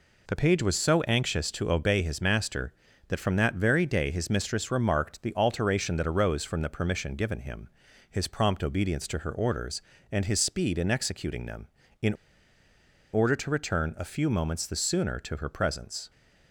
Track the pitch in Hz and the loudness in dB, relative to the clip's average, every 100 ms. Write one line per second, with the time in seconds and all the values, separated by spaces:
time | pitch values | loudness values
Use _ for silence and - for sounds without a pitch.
0 | _ _ - 101 151 180 104 - - 160 | _ _ -6 2 4 4 2 2 4 4
1 | - 120 123 - - - - 85 101 101 | 4 2 2 -2 -4 -4 0 2 4 2
2 | 85 76 92 110 - 67 64 _ _ _ | 0 0 2 2 0 -4 -6 _ _ _
3 | _ 90 - 95 113 95 110 151 165 101 | _ -2 0 2 2 2 2 2 2 2
4 | 69 87 82 104 - 110 - 127 113 76 | 0 -2 0 0 0 -4 0 0 4 2
5 | 76 - 117 - 113 - 104 98 - 82 | 2 -4 -6 2 2 2 2 2 0 0
6 | 80 87 101 73 - 85 78 - 87 92 | 0 2 2 2 -2 -2 -2 -2 -2 -2
7 | 71 69 104 - 67 57 58 _ _ - | -4 -4 -4 -4 -6 -10 -14 _ _ -20
8 | _ 104 - - 107 92 78 78 98 73 | _ -4 -4 0 0 2 -2 0 0 -2
9 | - 82 80 - 117 73 60 - - - | -4 -4 -4 -2 -2 -2 -6 -10 -12 -20
10 | _ 104 95 101 - - 160 82 87 123 | _ -2 0 0 0 0 0 0 0 0
11 | - - 80 62 60 57 53 _ _ _ | -2 -4 -6 -6 -8 -10 -14 _ _ _
12 | 110 - _ _ _ _ _ _ _ _ | -2 -2 _ _ _ _ _ _ _ _
13 | _ 107 117 147 - 151 - 87 80 - | _ 2 2 2 0 -4 0 0 0 -4
14 | - - 151 101 80 82 - - - 175 | -8 -2 0 2 0 -2 -4 -4 0 0
15 | 104 62 - - 73 - 90 67 58 - | 0 -4 -6 -6 -6 -2 -2 -2 -10 -12
16 | - _ _ _ _ | -12 _ _ _ _